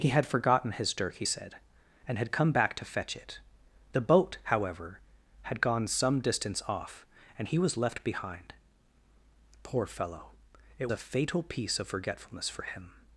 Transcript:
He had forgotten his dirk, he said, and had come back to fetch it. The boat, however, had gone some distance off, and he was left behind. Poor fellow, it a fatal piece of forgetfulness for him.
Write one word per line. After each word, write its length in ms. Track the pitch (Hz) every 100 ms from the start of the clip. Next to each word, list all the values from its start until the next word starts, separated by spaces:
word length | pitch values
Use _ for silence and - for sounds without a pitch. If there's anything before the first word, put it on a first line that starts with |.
He 80 | 143
had 160 | 139
forgotten 460 | 135 127 127 127 117
his 240 | - 107
dirk, 220 | - 90 -
he 100 | 101
said, 300 | - 98 - - - _ _ -
and 100 | 113
had 140 | 117
come 220 | - 156
back 200 | 127 107 -
to 100 | -
fetch 320 | - - -
it. 220 | - - - - - - -
The 80 | 135
boat, 380 | 117 175 - -
however, 580 | - 110 95 87 87 98 - - _ -
had 180 | - 117
gone 280 | 123 117 107
some 340 | - 131 139
distance 400 | 123 - 107 98 -
off, 360 | 98 - - - - - -
and 120 | 107
he 80 | 160
was 180 | 180 113
left 260 | 117 -
behind. 520 | 117 - 95 85 - - _ _ _ _ _ - - _ - -
Poor 240 | - 131 101
fellow, 460 | - 87 82 - - - - - -
it 120 | 127
a 80 | 107
fatal 460 | - 131 147 175
piece 380 | 160 - 104 -
of 80 | 98
forgetfulness 600 | 95 95 - - 92 -
for 140 | -
him. 280 | - 95 87 - -